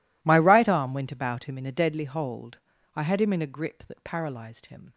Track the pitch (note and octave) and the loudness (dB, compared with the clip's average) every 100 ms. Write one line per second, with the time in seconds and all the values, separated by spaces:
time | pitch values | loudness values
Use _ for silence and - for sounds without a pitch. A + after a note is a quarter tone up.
0 | _ _ D#3 D#3+ E3 G#3+ A3 E3+ C3 C3+ | _ _ 4 6 8 8 6 2 0 -4
1 | C3+ B2+ C3 A#2+ - C3 C3 C3 E3 D3+ | -6 -6 -6 -6 -8 -10 -8 0 0 0
2 | C#3+ D#3 C#3 A2+ A#2 - _ _ _ - | -6 -6 -6 -8 -14 -20 _ _ _ -6
3 | D3+ G3 G#3+ F#3 D3+ C3+ D#3+ _ - - | -2 0 2 0 -4 -6 -8 _ -20 -18
4 | - E3+ D#3 B2 A2+ A2+ - - - | -10 -6 -6 -8 -14 -18 -20 -20 -20